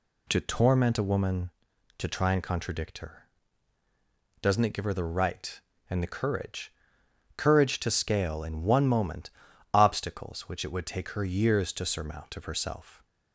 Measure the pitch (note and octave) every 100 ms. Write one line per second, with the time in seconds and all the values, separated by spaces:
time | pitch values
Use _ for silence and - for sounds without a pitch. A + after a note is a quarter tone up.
0 | _ _ _ F2+ - - A#2+ C3 B2 A2+
1 | G2 G2+ F#2+ F#2 F2+ _ _ _ _ -
2 | F2 - F#2 F#2 - E2+ - D#2+ D#2 -
3 | - - _ _ _ _ _ _ _ _
4 | _ _ _ _ G2+ G2 A#2 - G#2 F#2
5 | E2+ E2+ F#2 - - - _ _ _ F#2
6 | F2 - C#3 B2 - - - _ _ _
7 | _ _ _ - C#3+ D3+ C3+ - A#2 -
8 | - G#2 F2 D#2 D#2+ D#2+ F2 C3 C#3 A#2+
9 | F#2 D2+ - _ - _ _ G#2 G#2 -
10 | - - - - - F#2 D2 F2+ E2+ F#2+
11 | - - F#2+ F#2 A2+ G#2 F2+ - F2+ -
12 | D2+ D2+ - - - D#2 - - - -
13 | _ _ _